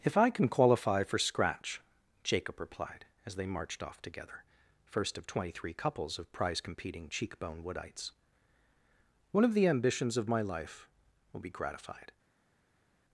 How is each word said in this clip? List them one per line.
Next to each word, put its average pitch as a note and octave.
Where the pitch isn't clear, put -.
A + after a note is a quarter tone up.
"If -
I A#3
can E3
qualify A#2
for G#2
scratch," -
Jacob -
replied, -
as F#2+
they F#2+
marched -
off -
together, -
first -
of -
twenty F2+
three E2+
couples -
of E2+
prize F2
competing E2+
Cheekbone E2
Woodites, -
"one G3+
of A#3
the G3+
ambitions B2
of G#2+
my A2+
life F2
will E2+
be F2+
gratified." -